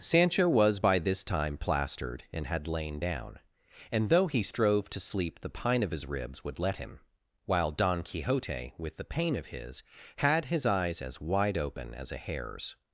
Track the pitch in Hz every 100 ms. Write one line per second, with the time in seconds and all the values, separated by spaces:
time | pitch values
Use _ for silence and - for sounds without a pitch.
0 | - 165 175 - 180 127 104 101 101 95
1 | 82 95 - 85 76 73 - 71 69 -
2 | 64 62 - 82 69 82 76 80 78 76
3 | 87 73 53 - _ _ _ - - 110
4 | 107 170 185 123 104 - 107 104 101 -
5 | - 101 87 - - - 120 123 98 76
6 | 69 69 62 67 76 67 92 - 107 -
7 | _ _ _ _ - 90 80 76 95 87
8 | 82 82 73 139 - 65 62 - 80 -
9 | - 151 170 107 - 64 60 - - -
10 | - - 143 156 131 160 120 98 87 82
11 | 65 - 76 98 104 85 73 - 58 58
12 | 67 67 - 73 57 50 - - _